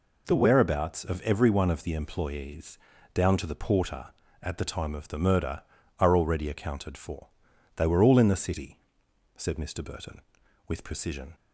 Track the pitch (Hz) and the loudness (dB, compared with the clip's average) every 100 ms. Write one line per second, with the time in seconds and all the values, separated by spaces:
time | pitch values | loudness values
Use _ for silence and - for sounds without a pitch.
0 | _ _ - 85 92 131 101 73 78 - | _ _ -2 2 6 6 4 0 -4 -8
1 | - 92 120 101 120 101 92 78 - 78 | -6 -4 0 4 4 4 2 0 -4 -6
2 | 76 - 76 71 69 73 - - _ _ | -6 -6 -6 -6 -10 -14 -18 -20 _ _
3 | _ - 92 95 87 76 - 98 90 67 | _ 0 2 2 -2 -8 0 0 0 -8
4 | - _ _ _ 90 85 87 - 78 76 | -14 _ _ _ -10 -6 -6 -4 -6 -6
5 | - 76 92 92 67 73 _ _ _ _ | -8 -2 2 2 0 -10 _ _ _ _
6 | 92 90 80 80 73 71 80 71 - 67 | 4 4 2 -2 -4 -8 -8 -10 -12 -14
7 | - 69 - _ _ _ _ - 82 85 | -12 -14 -14 _ _ _ _ -2 2 6
8 | 117 127 110 95 - 85 69 _ _ _ | 6 8 6 2 -4 -8 -10 _ _ _
9 | _ _ _ - - 73 73 - 76 - | _ _ _ -10 -6 -6 -8 -8 -12 -14
10 | - - _ _ _ _ _ 80 - - | -16 -20 _ _ _ _ _ -10 -8 -10
11 | 87 73 67 - _ | -8 -8 -12 -18 _